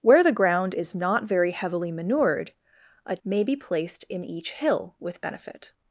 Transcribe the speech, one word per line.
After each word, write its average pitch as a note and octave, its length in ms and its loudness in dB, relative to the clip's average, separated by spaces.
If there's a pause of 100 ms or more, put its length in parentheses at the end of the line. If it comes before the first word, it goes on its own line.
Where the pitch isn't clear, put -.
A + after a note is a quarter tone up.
Where C4+ 220 8
the E4+ 80 6
ground F#3 460 2
is - 180 -6
not F#3 300 0
very F3+ 260 2
heavily F3 400 -4
manured, F3 640 -2 (520)
a F3+ 180 -6
may G3+ 180 0
be C4 140 0
placed E3+ 520 -4
in F3+ 160 -8
each E3 280 -10
hill A#3+ 480 -2
with - 200 -10
benefit. - 520 -12 (180)